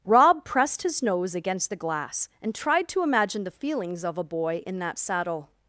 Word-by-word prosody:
Rob 290 - +8
pressed 260 +3 +1
his 340 -6 -1
nose 185 -4 0
against 185 +2 -1
the 205 - -5
glass, 160 -4 -3
and 220 0 -4
tried 335 +4 +2
to 370 -1 0
imagine 215 - +2
the 185 - -7
feelings 185 - -5
of 170 +1 -4
a 180 - -2
boy 165 +1 -3
in 185 0 -6
that 170 -1 -4
saddle. 175 -5 -3
185 Hz, 200 wpm, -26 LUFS, 175-265 Hz, -, Rob